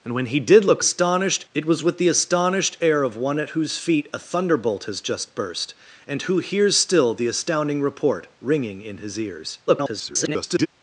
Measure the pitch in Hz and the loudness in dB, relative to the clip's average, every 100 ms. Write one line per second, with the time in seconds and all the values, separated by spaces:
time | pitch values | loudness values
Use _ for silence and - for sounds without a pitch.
0 | - 123 123 143 113 208 190 165 - - | -4 -4 -2 -2 6 8 8 2 2 0
1 | 175 180 190 - - 151 151 151 156 - | 0 2 0 -2 -4 -4 0 2 0 2
2 | 175 156 - 180 180 190 165 - 165 151 | 2 2 0 2 2 0 -2 0 2 2
3 | 135 107 131 147 147 160 151 - - 156 | 0 -2 -2 -2 -2 -4 -4 -4 0 0
4 | - - - 175 185 151 113 98 - 98 | 0 -12 -4 -2 2 2 0 -4 -6 -8
5 | - 101 - - 98 82 - - - - | -6 -6 -6 -6 -6 -6 -10 -12 -20 -20
6 | - 139 - 185 - 202 202 185 - 175 | -10 -8 -2 -2 0 2 2 2 2 4
7 | 123 107 120 - - 156 147 147 139 - | 4 2 -2 -2 -2 -2 -2 0 -2 0
8 | 147 92 - _ - 156 117 95 110 95 | 0 0 -8 _ -2 -2 -2 -8 -12 -12
9 | 104 101 107 82 76 - - 165 139 107 | -10 -6 -6 -8 -12 -8 0 0 0 -6
10 | - - 151 151 - 175 311 _ | -6 -4 -2 -4 -2 -2 -2 _